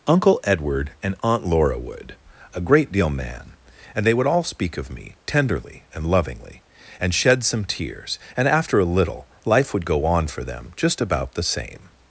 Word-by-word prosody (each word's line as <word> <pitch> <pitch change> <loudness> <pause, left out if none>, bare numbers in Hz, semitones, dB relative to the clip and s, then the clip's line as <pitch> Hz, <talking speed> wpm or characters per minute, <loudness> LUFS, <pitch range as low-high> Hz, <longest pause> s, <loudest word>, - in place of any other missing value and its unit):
Uncle 185 +6 +6
Edward 75 -6 -1
and 95 0 -2
Aunt 115 -2 +1
Laura 80 -3 +2
would, - - -13 0.4
a 90 - -6
great 145 - +4
deal; 100 -5 +2
man 65 -3 -8 0.4
and 105 - -2
they 115 - +6
would 130 +3 +2
all 175 +4 +3
speak 95 - -5
of - - -7
me 60 - -14
tenderly 130 - -1
and 80 - -7
lovingly, 85 -8 -2 0.4
and 90 -1 -1
shed 125 +7 +5
some 115 -3 +1
tears; 95 - -5 0.2
and 125 +2 +2
after 155 +3 +3
a - - +4
little, 90 0 -1 0.2
life 135 +1 +3
would 100 -4 -2
go 75 -1 0
on 85 -1 +2
for - - -8
them 65 -1 -11
just - - 0
about - - -2
the - - -3
same." - - -4
95 Hz, 190 wpm, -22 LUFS, 80-125 Hz, 0.4 s, Uncle